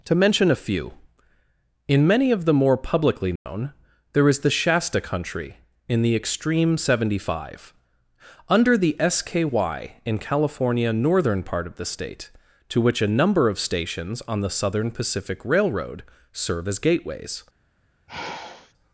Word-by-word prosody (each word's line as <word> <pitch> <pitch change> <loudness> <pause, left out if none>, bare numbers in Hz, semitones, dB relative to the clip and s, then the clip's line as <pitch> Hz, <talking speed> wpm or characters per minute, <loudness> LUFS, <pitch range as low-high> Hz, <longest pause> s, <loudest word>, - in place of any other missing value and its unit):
To 165 - +2
mention 195 0 +5
a - - +5
few - - -5 0.9
in 140 +2 +5
many 245 +7 +4
of 200 -8 0
the 160 - +4
more 135 -2 +5
publicly 135 - 0
known, 110 +10 -8 0.4
there 145 0 +5
is 140 -1 +4
the 145 - +2
Shasta 170 +4 +2
country 90 -2 -8 0.3
in 115 -2 +1
the 115 0 +2
extreme 160 +8 0
seventy 110 - 0
five - - -15 0.8
UNDER 240 +6 +6
THE 170 -7 +1
S 170 +2 +2
K 170 -2 -2
Y 150 - -3
IN 110 -2 -2
CALIFORNIA 130 -3 -1
northern 115 - +1
part 85 0 -5
of 85 - -17
the - - -9
State, - - -8 0.4
to 120 - +1
which 120 0 +2
a 110 - +2
number 165 - +3
of 100 -3 -2
stations 85 +6 -4
on 110 -3 -4
the 100 - -2
Southern 105 +4 -1
Pacific 115 - -5
Railroad - - 0 0.3
serve 85 +1 -4
as 100 -1 -3
gateways. 165 +2 -2
130 Hz, 150 wpm, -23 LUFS, 105-165 Hz, 0.9 s, UNDER